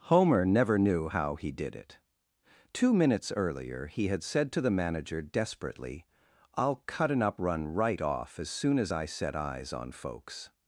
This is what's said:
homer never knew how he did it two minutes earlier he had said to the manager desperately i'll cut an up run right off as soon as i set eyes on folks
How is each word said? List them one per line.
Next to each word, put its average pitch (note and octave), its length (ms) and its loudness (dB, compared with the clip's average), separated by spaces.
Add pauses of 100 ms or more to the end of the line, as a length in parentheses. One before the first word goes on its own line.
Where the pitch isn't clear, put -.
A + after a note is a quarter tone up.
homer E3 400 6
never G#2 320 4
knew F2+ 320 4
how D2+ 280 -2
he C#2+ 160 -6
did C2+ 240 -8
it - 240 -18 (720)
two B3+ 200 4
minutes D3 420 4
earlier C2+ 520 -4
he G2+ 200 -2
had F#2 160 -2
said D3 300 -2
to E3 80 -2
the B2+ 100 2
manager E2 500 -2
desperately D2+ 880 -8 (480)
i'll C3+ 320 -2
cut D#3 240 -2
an C3 100 2
up G#2 200 0
run E2 300 -2
right G2 340 -2
off C#2 360 -4
as D#2 120 -8
soon C#3+ 280 0
as G2 140 0
i D#2+ 160 -2
set D#2 300 -6
eyes C2+ 360 -6
on B1+ 200 -8
folks - 580 -14 (180)